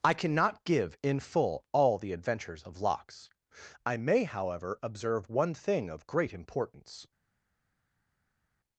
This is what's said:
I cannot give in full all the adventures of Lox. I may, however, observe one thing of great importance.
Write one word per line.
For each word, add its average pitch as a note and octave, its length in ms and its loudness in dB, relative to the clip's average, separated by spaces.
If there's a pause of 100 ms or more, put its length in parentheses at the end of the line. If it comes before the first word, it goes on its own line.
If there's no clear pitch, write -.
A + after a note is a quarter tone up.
I D#3+ 120 4
cannot E3 480 0
give A#2+ 400 2
in C#3 160 2
full G#2+ 520 0
all C3 280 6
the G2+ 120 -6
adventures F2 520 -4
of F2 180 -12
Lox. - 480 -2 (560)
I A#2+ 120 0
may, D3+ 260 2
however, F#2+ 580 -4
observe A2+ 480 -4
one D3 240 2
thing C3+ 380 -2
of D#2 160 -12
great D#3 260 -2
importance. - 720 -8 (1700)